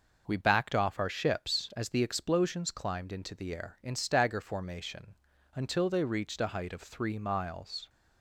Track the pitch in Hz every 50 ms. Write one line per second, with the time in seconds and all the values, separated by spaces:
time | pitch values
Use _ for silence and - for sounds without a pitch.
0 | _ _ _ _ _ - 104 98 - 104 101 110 - - - 110 101 98 - -
1 | 98 95 - - - 156 - - _ - - - - - - 123 117 - - 123
2 | 120 117 - - _ - 165 175 180 175 - 175 175 - - - - 104 90 90
3 | 90 95 101 95 98 - 101 - 95 90 85 82 - - - _ - 127 127 -
4 | - - - 135 123 120 - 104 - - 107 95 95 90 87 87 - - - -
5 | - - 104 _ _ _ _ _ _ _ _ 131 131 - - 175 180 185 185 180
6 | 160 123 110 107 104 - - - 117 101 - 98 90 87 - 85 - - - -
7 | 120 110 107 107 104 101 98 95 92 85 82 90 - - - - - _ _ _
8 | _ _ _ _